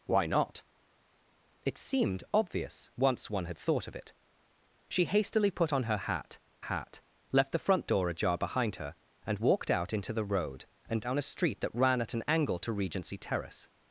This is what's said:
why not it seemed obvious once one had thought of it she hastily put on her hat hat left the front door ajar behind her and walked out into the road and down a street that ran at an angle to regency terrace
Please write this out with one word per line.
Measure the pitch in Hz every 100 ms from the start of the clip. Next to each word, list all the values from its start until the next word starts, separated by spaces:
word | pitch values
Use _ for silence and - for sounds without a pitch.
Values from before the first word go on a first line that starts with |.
why | - 113
not | 82 113 135 - _ _ _ _ _ _ _ _ _ _
it | - -
seemed | - 262 143 92 -
obvious | 208 208 92 71 - - -
once | 135 123 -
one | 101
had | 85 85
thought | - 139 -
of |
it | - - _ _ _ _ _ _ _ _
she | -
hastily | 151 202 202 220 202
put | - 165
on | 139
her | 113 104
hat | - 87 - - _ _
hat | - 90 - - _ _ _
left | 131 135
the | 165
front | - 185 -
door | 104 90
ajar | 85 95 85
behind | 90 127 113 -
her | 71 - _ _ -
and | 101
walked | 117 196 -
out | 104 87
into | 104 98
the | 110
road | 101 98 76 67 - _ -
and | 113
down | 123 139
a |
street | - - 170 -
that | 107
ran | 120 131 127
at | 117
an | 117 -
angle | 160 135 90
to | -
regency | 104 95 95 - 101
terrace | - 120 65 - - _ _